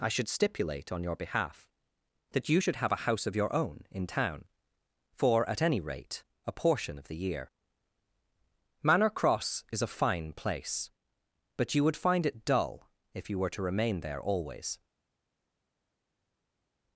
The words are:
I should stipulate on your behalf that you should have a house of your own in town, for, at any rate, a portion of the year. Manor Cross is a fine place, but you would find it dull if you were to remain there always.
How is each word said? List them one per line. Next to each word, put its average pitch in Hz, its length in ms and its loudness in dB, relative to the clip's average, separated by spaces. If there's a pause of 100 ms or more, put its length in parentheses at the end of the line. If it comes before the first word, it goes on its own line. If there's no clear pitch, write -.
I 110 60 0
should 117 180 0
stipulate 85 640 0
on 87 120 -2
your 87 120 0
behalf 90 540 -4 (640)
that - 180 -2
you 156 100 6
should 175 200 2
have 113 160 0
a - 120 -2
house 113 220 0
of 98 80 -2
your 104 200 2
own 104 360 -2
in 92 160 -4
town, 85 380 -4 (720)
for, 117 340 4
at 107 140 0
any 151 180 2
rate, 69 440 -8 (200)
a - 80 -4
portion 123 460 0
of - 100 -18
the 82 80 -6
year. 82 340 -4 (1300)
Manor 185 260 4
Cross - 640 0
is 110 80 -4
a 117 60 2
fine 85 480 -2
place, - 560 -6 (680)
but 127 160 0
you 143 100 4
would 151 140 4
find 180 300 2
it - 180 -4
dull 92 460 0 (240)
if 98 160 -8
you 95 80 0
were 92 100 2
to 98 140 -4
remain 98 380 0
there 73 200 -6
always. 82 580 -4 (2250)